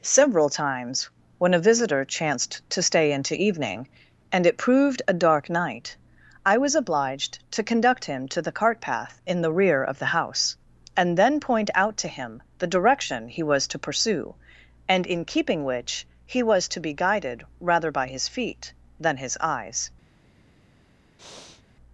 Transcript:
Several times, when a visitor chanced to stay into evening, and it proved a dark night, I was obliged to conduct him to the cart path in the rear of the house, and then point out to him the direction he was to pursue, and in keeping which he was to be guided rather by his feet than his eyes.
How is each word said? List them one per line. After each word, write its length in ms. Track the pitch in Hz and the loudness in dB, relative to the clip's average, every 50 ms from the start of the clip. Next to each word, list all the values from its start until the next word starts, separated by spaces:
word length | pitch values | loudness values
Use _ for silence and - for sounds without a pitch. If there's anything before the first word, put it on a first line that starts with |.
| - | -2
Several 460 | - - 262 285 294 214 165 151 143 | 4 6 6 6 6 6 4 2 2
times, 580 | - - 151 143 131 127 123 120 131 - - - _ _ _ _ _ | 2 -2 -2 -2 -2 -4 -6 -6 -6 -6 -6 -8 _ _ _ _ _
when 160 | _ 180 180 180 | _ 2 4 4
a 60 | 170 | 6
visitor 460 | 165 220 226 233 233 214 147 135 135 | 6 4 4 4 2 0 0 -2 -2
chanced 640 | - - - 165 151 139 - - - - - _ _ | -4 -4 -4 -2 -2 -2 -2 -4 -8 -8 -16 _ _
to 100 | - 190 | -4 -2
stay 300 | 175 - - 170 156 147 | 0 2 2 4 4 4
into 280 | 143 139 139 - 165 - | 0 0 -2 -4 -2 0
evening, 480 | 185 214 185 160 135 107 92 107 135 _ _ _ - _ _ _ _ _ | 0 0 0 -2 -4 -6 -6 -8 -12 _ _ _ -20 _ _ _ _ _
and 160 | - 185 175 | 0 4 4
it 100 | 170 - | 4 4
proved 420 | - - 240 254 269 277 285 254 - - | 4 2 4 4 4 4 2 0 -2 -2
a 60 | - - | -2 0
dark 340 | 170 175 165 156 147 - | 4 4 4 4 4 0
night, 480 | - 175 170 175 147 110 117 _ - - _ _ _ _ _ _ - _ - _ | -2 -4 -2 -2 -4 -8 -10 _ -16 -18 _ _ _ _ _ _ -20 _ -2 _
I 140 | - 208 | 2 2
was 160 | 240 277 285 277 | 4 2 2 0
obliged 640 | 320 240 180 160 143 139 131 135 139 - - - - _ _ | 0 0 2 0 0 0 -2 -4 -6 -8 -8 -8 -18 _ _
to 100 | - - | -6 -6
conduct 440 | 214 - 233 226 220 247 247 - - | -2 0 0 4 4 4 2 2 -4
him 220 | - 143 127 131 139 | -8 -6 -6 -6 -4
to 120 | - 175 | -6 -4
the 100 | 156 170 | -4 -4
cart 300 | - - 208 226 226 226 | -4 0 0 0 0 0
path 400 | - - 127 113 120 - - _ _ | -6 -6 -6 -6 -6 -10 -18 _ _
in 160 | 180 175 180 165 | -4 -2 0 0
the 80 | 160 | 0
rear 320 | 160 185 196 185 151 135 135 | 2 2 4 4 4 2 0
of 160 | - 139 - | -2 -4 -4
the 100 | 139 - | -4 -2
house, 480 | 160 170 139 - - - - - - _ _ _ _ _ _ - _ | 0 -2 -2 -2 -4 -4 -4 -4 -4 _ _ _ _ _ _ -4 _
and 180 | - 180 175 170 | 0 2 2 4
then 240 | 170 202 262 302 294 | 4 4 4 4 0
point 300 | - - 240 220 214 202 - | 0 0 0 0 0 0 0
out 220 | 185 196 220 214 | 0 0 0 -2
to 100 | - - | -6 -10
him 340 | 165 - - 127 117 110 123 - _ _ | -8 -10 -10 -12 -12 -12 -18 -20 _ _
the 160 | _ 180 175 170 | _ -6 0 0
direction 540 | 185 180 233 277 269 - - 143 117 113 | 4 4 4 2 2 -2 -6 -6 -8 -8
he 160 | 120 - - 160 | -10 -8 -6 0
was 240 | 147 143 139 - | 2 2 2 0
to 180 | - - 147 - | -4 -8 -10 -8
pursue, 480 | 160 135 - - 226 202 143 - - - _ _ - - - - _ _ _ _ - | -6 -4 -2 -2 -2 -2 -2 -4 -8 -14 _ _ -20 -20 -20 -20 _ _ _ _ 0
and 160 | 185 185 175 | 0 2 2
in 180 | - 175 170 165 | -2 -4 -4 -4
keeping 400 | - - 311 320 - 202 160 143 | -4 -4 -2 -2 0 -2 -2 -2
which 440 | 131 127 120 123 - - - - _ _ _ _ | -2 -4 -4 -4 -8 -10 -10 -10 _ _ _ _
he 160 | - - 254 | -6 -4 -2
was 280 | 240 220 214 185 - - | 2 4 2 2 2 -2
to 100 | - 185 | -8 -8
be 140 | 160 160 143 | -6 -8 -4
guided 500 | - 175 185 214 208 160 127 120 117 - - - _ | -2 0 0 0 0 -2 -6 -10 -10 -16 -20 -20 _
rather 320 | 175 175 170 170 165 160 | 0 2 2 2 2 0
by 160 | 139 143 131 | -2 -2 -4
his 200 | 127 131 131 - | -4 -6 -8 -8
feet 460 | - - 254 240 165 - _ - - - _ _ _ _ _ | -6 -4 -6 -6 -6 -8 _ -18 -20 -20 _ _ _ _ _
than 180 | 160 160 147 | -2 -2 -2
his 200 | 131 135 120 - - | -2 -6 -8 -6 -4
eyes. 520 | - 160 147 120 104 90 - - - - - - _ _ _ _ _ _ _ _ _ _ _ _ _ _ _ _ _ _ _ _ _ _ _ _ - - - - - - - _ _ _ _ _ - - | -2 -2 -2 -4 -6 -8 -8 -8 -8 -8 -12 -20 _ _ _ _ _ _ _ _ _ _ _ _ _ _ _ _ _ _ _ _ _ _ _ _ -20 -20 -20 -20 -20 -20 -20 _ _ _ _ _ -20 -20